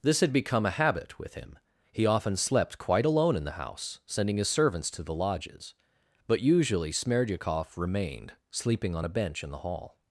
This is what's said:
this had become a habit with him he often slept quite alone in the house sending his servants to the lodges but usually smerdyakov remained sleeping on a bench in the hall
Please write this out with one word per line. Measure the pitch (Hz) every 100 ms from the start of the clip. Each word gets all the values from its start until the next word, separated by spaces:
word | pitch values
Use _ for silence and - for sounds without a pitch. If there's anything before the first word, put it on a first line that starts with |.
this | 139 156
had | 135
become | 131 - 113
a | 104
habit | 90 156 87 - -
with | -
him | - - - _ _ _
he | - 107
often | 110 107 95
slept | - 123 90 -
quite | - 92
alone | 147 156 170
in | 101
the | 73
house | - 64 - - - -
sending | - 104 104
his | 101
servants | - 151 85 -
to | -
the | 80
lodges | 80 95 87 - - - _ _ _ _ _ -
but | 113
usually | 127 175 143 95 78
smerdyakov | - 123 123 123 90 - 80 80 -
remained | 87 98 87 62 50 - _
sleeping | - 120 113 98
on | 82
a | 85
bench | 92 95 76
in | 73
the | 71
hall | 90 90 - _ _